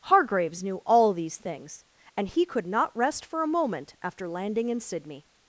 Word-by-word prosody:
Hargraves 190 - +4
knew 190 -1 -5
all 225 -2 +7
these 165 -2 -5
things, 150 -4 -10 0.3
and 200 0 -1
he 340 - +2
could 235 - -3
not 220 +4 +1
rest 255 +5 +1
for 320 -1 -3
a 315 - 0
moment 315 - -1
after 180 +1 -7
landing 210 +7 -3
in 235 0 -2
Sydney. 150 -8 -6
200 Hz, 185 wpm, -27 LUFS, 170-240 Hz, 0.3 s, all